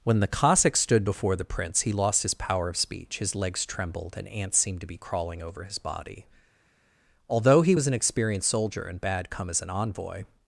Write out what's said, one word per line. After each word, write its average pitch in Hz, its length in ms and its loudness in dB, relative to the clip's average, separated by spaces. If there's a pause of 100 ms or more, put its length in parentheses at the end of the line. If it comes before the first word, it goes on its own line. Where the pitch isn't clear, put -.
When 110 160 4
the 101 80 4
Cossack - 480 4
stood 110 280 4
before 98 320 0
the 90 100 -6
prince - 360 -4
he 110 120 -2
lost 101 300 2
his 95 100 -2
power 90 360 -2
of 85 80 -6
speech, - 420 -6
his 104 160 -2
legs 92 320 -4
trembled, 87 500 -8
and 95 120 -10
ants 98 280 -2
seemed 92 240 0
to - 60 -10
be 85 100 -12
crawling 85 460 -6
over 85 200 -10
his 95 140 -10
body" - 480 -10 (1040)
although 123 300 8
he 175 160 6
was 147 160 4
an 131 60 2
experienced 110 560 0
soldier 110 320 0
and 90 200 -10
bad 95 280 -2
come 90 200 -8
as 82 120 -2
an 90 80 -10
envoy. 92 560 -6 (220)